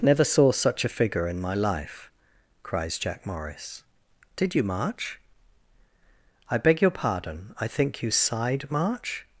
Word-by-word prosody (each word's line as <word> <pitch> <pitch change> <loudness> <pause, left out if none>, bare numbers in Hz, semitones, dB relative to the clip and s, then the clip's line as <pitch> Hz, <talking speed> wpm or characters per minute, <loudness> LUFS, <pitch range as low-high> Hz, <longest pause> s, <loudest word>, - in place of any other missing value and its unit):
"Never 145 +2 +7
saw 140 -1 +6
such - - +1
a - - 0
figure 85 - 0
in 85 +1 -5
my 90 +1 -4
life!" 100 -7 -3 0.5
cries 80 +1 -3
Jack - - -5
Morris. 80 -7 -9 0.5
"Did 185 -1 -1
you - - +4
March?" 95 -2 -4 1.3
"I - - +1
beg 160 0 +4
your 190 -2 +7
pardon, 90 - -5
I 110 - -2
think 140 +4 -1
you 115 - -2
sighed 125 +6 +2
March?" 190 +12 -2
110 Hz, 145 wpm, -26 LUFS, 90-145 Hz, 1.3 s, Never